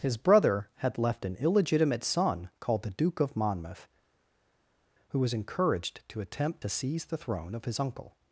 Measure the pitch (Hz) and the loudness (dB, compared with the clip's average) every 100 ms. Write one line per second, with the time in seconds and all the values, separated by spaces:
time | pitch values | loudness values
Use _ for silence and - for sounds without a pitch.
0 | 139 117 - 208 143 101 - _ 127 - | -2 0 6 8 8 2 -2 _ -4 2
1 | 117 - 92 92 143 208 170 156 156 120 | 0 0 -6 -2 2 2 4 2 2 0
2 | - - 185 87 90 _ - 110 104 - | -2 0 2 0 -6 _ -2 0 -2 0
3 | 170 - 139 110 107 92 82 87 - _ | -2 2 0 2 0 -2 -8 -12 -18 _
4 | _ _ _ _ _ _ _ _ _ _ | _ _ _ _ _ _ _ _ _ _
5 | _ 139 127 117 104 - 180 95 - - | _ -2 0 -2 -6 0 0 0 -4 -12
6 | - 110 98 - 147 - - - 131 160 | -12 -8 -8 -4 -4 -4 -8 -6 -4 -6
7 | - - - 92 82 113 123 113 135 - | -6 -8 -4 -6 -6 -8 -6 -4 -4 -6
8 | - _ _ | -16 _ _